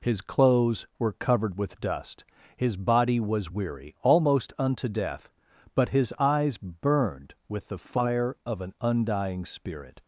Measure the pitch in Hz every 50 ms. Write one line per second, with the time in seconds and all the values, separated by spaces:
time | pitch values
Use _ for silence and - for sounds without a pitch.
0 | - 120 113 101 - - - - 135 131 123 123 120 117 113 - - _ _ _
1 | 120 110 101 _ - - 123 113 110 104 90 98 101 92 - _ - 98 85 69
2 | - - - - - _ _ _ - - _ - 127 123 104 92 95 117 117 120
3 | 123 120 123 120 110 104 110 107 95 82 87 104 98 85 71 67 69 76 _ _
4 | - 123 147 175 156 143 139 131 - - - - 135 131 131 - - 117 101 110
5 | 98 80 69 - - - _ _ _ _ _ _ _ - _ - 123 - - 139
6 | 127 - - - 135 139 147 147 147 147 120 - 104 92 85 _ - 139 147 147
7 | 127 95 71 67 69 - - _ _ _ 104 104 - _ 101 87 - - - 123
8 | 123 120 120 120 120 123 - _ _ 123 113 90 92 92 - _ - 120 120 120
9 | 113 110 107 98 98 95 92 92 87 - - - _ - 82 73 69 65 64 -
10 | _